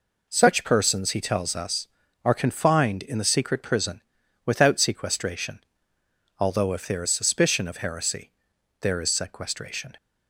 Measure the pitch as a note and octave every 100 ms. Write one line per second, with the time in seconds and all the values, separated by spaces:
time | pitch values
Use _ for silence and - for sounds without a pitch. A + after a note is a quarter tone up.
0 | _ _ _ - A#3+ - - A2+ - G2
1 | F#2+ G#2+ - G2+ F2 F2 F2 - - _
2 | _ _ A#2 A#2 C3 - D#3+ D#3+ B2 F#2+
3 | - A2 G2+ - - - - A2+ F#2+ E2+
4 | _ _ _ _ - A#2 C#3+ - - -
5 | G2+ - F#2+ F2+ - G2+ _ _ _ _
6 | _ _ _ _ G2 G2 G2 F2+ - F#2
7 | F2 - - - E3+ - F2 - F2+ E2
8 | - - - _ _ _ _ _ G2+ F2
9 | D#2+ - F2 - F#2 - - - - -
10 | _ _